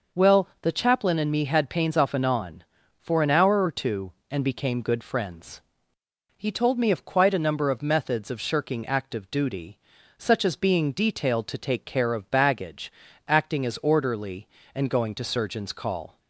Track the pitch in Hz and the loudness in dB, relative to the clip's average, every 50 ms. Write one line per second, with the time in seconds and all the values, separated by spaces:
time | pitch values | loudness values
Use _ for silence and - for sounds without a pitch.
0 | _ _ _ 180 185 196 196 196 185 _ _ _ - 165 - - - 247 247 247 | _ _ _ 4 6 6 6 6 4 _ _ _ -2 -2 -2 2 2 2 2 2
1 | - 185 165 160 151 151 151 151 147 127 151 156 147 - - 175 160 160 151 165 | 2 0 0 2 0 0 0 0 0 2 2 0 0 0 -2 0 0 2 4 2
2 | 143 - - 135 131 131 127 117 95 87 78 80 - _ _ _ _ _ _ _ | 2 2 2 0 0 0 0 0 -2 -8 -12 -16 -20 _ _ _ _ _ _ _
3 | _ - 165 160 151 143 143 160 185 196 208 202 190 170 - - - 123 107 98 | _ -2 0 0 2 4 4 4 6 4 4 2 0 -2 -4 -2 -2 -2 -2 -2
4 | 98 90 - _ _ _ 143 143 131 135 127 - - 131 120 120 113 - 117 117 | -6 -8 -12 _ _ _ -4 -2 -2 -2 -2 -2 -4 -2 -2 -2 0 0 -2 -2
5 | - - - 127 104 92 87 82 - - - - _ _ _ _ _ _ _ _ | -2 -4 -4 -4 -4 -4 -8 -14 -18 -20 -20 -20 _ _ _ _ _ _ _ _
6 | _ _ _ _ _ _ _ _ - 214 202 - 233 240 262 240 240 220 180 - | _ _ _ _ _ _ _ _ -6 -6 -2 0 0 2 2 2 2 2 0 0
7 | _ - - 185 185 196 190 175 156 156 151 143 147 139 131 117 147 147 151 156 | _ -2 2 4 4 4 4 2 0 0 0 0 0 0 0 0 0 0 0 0
8 | - - 127 113 101 - 127 107 - - - 151 - - 127 117 113 - 135 135 | 0 0 -4 -4 -2 -6 -8 -6 -4 -2 -2 -2 -2 -2 -6 -6 -4 -2 -2 -2
9 | - _ - 110 98 _ - 143 143 127 101 90 80 87 104 _ _ _ _ _ | -2 _ -10 -10 -8 _ -2 -2 -2 0 -2 -6 -10 -12 -16 _ _ _ _ _
10 | _ _ _ _ - - 233 - - 190 - _ - 190 185 170 156 143 131 - | _ _ _ _ 2 2 2 2 2 -2 -2 _ 0 2 2 2 2 0 -2 -2
11 | 214 226 - - - 135 120 113 110 - - 120 - - 127 110 _ - - 135 | -2 -2 -2 -2 -2 0 0 0 -2 -6 -10 -8 -2 -2 -2 -2 _ -4 -2 -2
12 | 123 117 117 110 98 _ - 131 139 143 131 104 95 85 - - - - _ - | 0 0 -2 -4 -4 _ 2 4 4 4 2 -2 -8 -14 -12 -14 -16 -16 _ -20
13 | - - - _ _ - - 156 - _ 165 139 131 120 107 - - 151 156 156 | -20 -20 -20 _ _ 2 2 2 2 _ -4 -2 -2 -2 -4 -2 0 2 2 2
14 | 131 127 117 104 104 98 92 95 - _ _ - - _ _ 131 139 123 - 123 | 2 0 -4 -4 -6 -8 -8 -10 -12 _ _ -20 -20 _ _ -2 -2 0 0 0
15 | 117 110 101 - 120 - - 123 110 101 - 110 101 95 - - - 113 95 85 | 0 -2 -4 -6 -8 -4 -2 -2 -4 -2 -4 -8 -8 -8 -10 -6 -4 -4 -4 -4
16 | 78 - _ _ _ | -8 -12 _ _ _